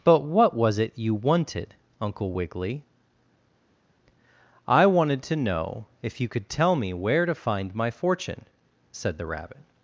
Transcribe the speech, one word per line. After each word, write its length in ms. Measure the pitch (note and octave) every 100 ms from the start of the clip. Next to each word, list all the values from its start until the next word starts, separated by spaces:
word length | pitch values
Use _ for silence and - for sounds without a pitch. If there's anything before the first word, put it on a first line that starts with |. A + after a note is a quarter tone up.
But 180 | - D#3
what 340 | D3 F3+ A#3
was 240 | A#2 A2+ G#2
it 140 | A2+
you 180 | - A2
wanted, 640 | G#2+ B2 E3+ D#3+ - - - _ _
Uncle 340 | G#2+ - G2
Wiggily?" 540 | F2+ F2 F2+ F#2 C#3+ _ _ _ _ _ _ _ _ _ _ _ _ _ _ _ _ _ _ -
"I 180 | B2+ G3
wanted 360 | F3+ D3+ C3+
to 160 | - D#3
know 480 | A#2 E2+ E2 A2+ A2 _
if 180 | A2+ -
you 80 | A#2+
could 220 | A#2 G2+
tell 260 | - E3+ E3+
me 160 | G2
where 320 | F2+ G2 D3
to 100 | F3
find 400 | E3 - G2+ F#2+
my 160 | G2+ A#2
fortune," 580 | - F3 F3+ - - - _ _ _ _
said 300 | - G2+ E2
the 80 | E2
rabbit. 320 | D#2 E2 - - _